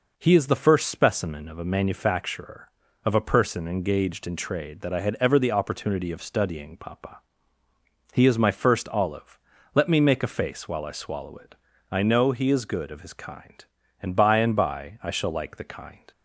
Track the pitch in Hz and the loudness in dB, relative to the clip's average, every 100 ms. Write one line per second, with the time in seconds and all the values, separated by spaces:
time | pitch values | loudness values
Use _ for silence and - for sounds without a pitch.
0 | _ _ 160 175 135 135 - 151 - - | _ _ 6 6 6 2 6 4 2 2
1 | 123 - 85 76 73 80 87 95 98 92 | 2 2 -8 -8 -10 -6 -2 0 0 0
2 | 107 90 - - - - - _ _ _ | -2 -2 -4 -10 -12 -18 -20 _ _ _
3 | 110 107 - 123 - 95 82 92 92 98 | 0 0 2 2 2 -4 -4 -4 0 0
4 | 95 - 87 87 - 90 76 76 90 90 | 0 -4 -8 -8 -6 -8 -8 -10 -6 -2
5 | 101 110 127 139 127 104 - 110 107 95 | -2 0 2 2 2 0 -2 -4 -2 -2
6 | 90 82 - 110 98 78 76 82 - - | -4 -8 -6 -4 -2 -4 -12 -14 -16 -14
7 | - - _ _ _ _ _ _ _ _ | -16 -18 _ _ _ _ _ _ _ _
8 | _ - 127 113 110 98 127 117 - 107 | _ 4 4 6 2 4 2 2 0 -2
9 | 90 73 - _ _ _ _ 143 147 160 | -2 -4 -18 _ _ _ _ -2 2 4
10 | 147 131 120 - 82 - - 80 76 - | 4 2 0 -4 -4 -6 -8 -6 -6 -10
11 | - 76 69 73 - - _ _ _ 92 | -10 -10 -10 -16 -20 -20 _ _ _ 0
12 | 104 120 135 117 131 139 110 95 76 73 | 4 4 2 2 2 0 0 -6 -6 -10
13 | 82 - - - - - - _ _ _ | -14 -14 -14 -14 -18 -20 -20 _ _ _
14 | 95 92 107 110 117 107 82 69 73 110 | -4 4 6 6 4 2 0 -2 -12 -10
15 | 87 - 87 80 76 - - - 76 - | -6 -4 -2 -4 -8 -12 -14 -14 -16 -20
16 | - _ | -20 _